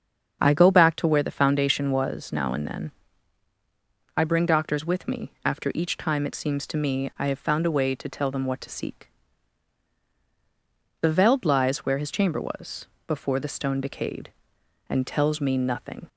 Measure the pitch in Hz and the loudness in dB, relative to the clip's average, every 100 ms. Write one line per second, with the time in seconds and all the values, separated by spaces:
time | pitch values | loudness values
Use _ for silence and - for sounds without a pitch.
0 | _ _ _ _ 143 147 180 185 165 - | _ _ _ _ 2 6 8 8 6 4
1 | 160 151 - - 139 143 139 - 139 131 | 2 2 0 2 2 4 0 0 0 0
2 | 135 - - - 131 147 - - 90 _ | 0 -4 -6 -4 -2 -2 -4 -6 -8 _
3 | _ _ _ _ _ _ _ _ _ _ | _ _ _ _ _ _ _ _ _ _
4 | _ - 156 165 170 156 156 147 156 180 | _ -2 0 0 2 2 2 -4 -2 -4
5 | - - - _ 139 - - - 175 - | -4 -6 -8 _ -4 -2 -4 -2 -4 -4
6 | - 147 143 - - 143 - 151 147 135 | -2 -2 -2 -4 -4 -4 -4 -2 -2 -2
7 | 135 - 139 139 - 156 170 147 135 135 | -4 -4 -4 -2 0 0 0 0 0 -2
8 | 139 - 139 135 131 127 - - - - | -8 -4 -2 -2 -4 -6 -8 -8 -8 -10
9 | - _ _ _ _ _ _ _ _ _ | -20 _ _ _ _ _ _ _ _ _
10 | _ _ _ _ _ _ _ _ _ _ | _ _ _ _ _ _ _ _ _ _
11 | 160 160 208 262 160 139 131 139 - 139 | 0 4 4 4 2 2 2 0 -2 -2
12 | 147 - 196 - - - - - - _ | -2 0 0 0 -6 -8 -10 -14 -16 _
13 | - 151 - 135 143 - 139 135 135 - | -6 -4 0 -2 -2 -4 -4 -2 -4 -6
14 | - - - _ _ _ _ _ _ 139 | -6 -6 -14 _ _ _ _ _ _ -4
15 | 127 - 147 151 139 131 127 120 - - | -2 0 0 0 0 0 -2 -4 -8 -14
16 | - | -14